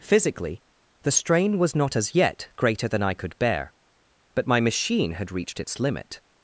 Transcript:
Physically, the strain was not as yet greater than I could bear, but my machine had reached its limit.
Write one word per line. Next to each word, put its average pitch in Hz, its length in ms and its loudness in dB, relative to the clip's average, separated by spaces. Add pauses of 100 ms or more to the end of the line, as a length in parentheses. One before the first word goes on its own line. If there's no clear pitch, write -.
Physically, 135 600 0 (420)
the 143 80 2
strain 190 460 2
was 175 180 0
not 143 200 0
as 107 180 0
yet 160 420 0
greater 113 320 0
than 104 140 0
I 95 120 0
could - 260 -8
bear, 92 360 -2 (600)
but 127 140 0
my 123 120 4
machine 117 520 0
had 87 180 -6
reached 90 300 -6
its - 180 -8
limit. 123 420 -4 (240)